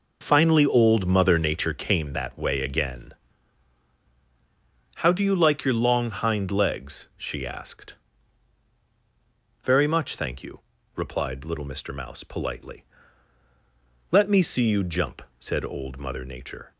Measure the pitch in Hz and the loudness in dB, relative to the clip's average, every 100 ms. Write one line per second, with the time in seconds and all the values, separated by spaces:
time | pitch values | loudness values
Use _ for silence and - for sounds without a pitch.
0 | _ _ - 147 165 160 147 123 113 113 | _ _ 2 4 6 6 6 6 6 4
1 | 92 92 92 85 78 78 82 73 - 92 | 4 4 6 4 2 -2 -2 -4 -2 -2
2 | 73 69 64 - 73 69 69 73 67 60 | 0 -6 -6 -4 -4 -2 -2 -4 -4 -8
3 | 55 - _ _ _ _ _ _ _ _ | -16 -20 _ _ _ _ _ _ _ _
4 | _ _ _ _ _ _ _ _ _ - | _ _ _ _ _ _ _ _ _ 0
5 | 165 185 196 190 160 147 135 117 120 123 | 2 2 0 4 4 4 0 2 2 2
6 | 120 101 113 107 95 101 92 52 71 - | -2 -2 0 0 0 2 2 0 -8 -14
7 | - _ - 71 64 52 - - - - | -14 _ -8 -6 -8 -10 -14 -16 -18 -20
8 | _ _ _ _ _ _ _ _ _ _ | _ _ _ _ _ _ _ _ _ _
9 | _ _ _ _ _ _ - 131 147 160 | _ _ _ _ _ _ 2 2 4 0
10 | - - 65 62 73 - _ _ _ - | -2 -6 -8 -8 -14 -16 _ _ _ -8
11 | 82 - 67 65 80 73 71 65 - 69 | -4 -4 -4 -6 -6 -6 -6 -8 -8 -8
12 | 58 58 - - 69 60 65 - _ _ | -10 -12 -10 -6 -6 -6 -12 -16 _ _
13 | _ _ _ _ _ _ _ _ _ _ | _ _ _ _ _ _ _ _ _ _
14 | _ 185 208 202 175 - 117 104 92 85 | _ 4 6 4 4 2 2 0 0 -2
15 | 67 - - _ - 76 69 76 67 65 | -4 -6 -20 _ -4 -4 -4 -6 -8 -8
16 | 67 65 64 64 62 - - | -8 -8 -10 -10 -12 -14 -16